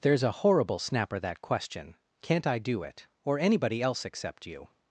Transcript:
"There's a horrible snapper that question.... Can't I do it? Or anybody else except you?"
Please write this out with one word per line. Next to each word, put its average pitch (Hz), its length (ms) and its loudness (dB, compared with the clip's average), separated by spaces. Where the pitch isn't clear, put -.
"There's 143 220 4
a 120 80 4
horrible 127 480 2
snapper 104 400 -2
that 90 220 -4
question.... 85 540 -6
Can't 165 240 0
I 123 140 0
do 107 240 -4
it? - 240 -14
Or 143 160 0
anybody 143 420 2
else 127 240 -2
except - 400 -10
you?" 73 220 -12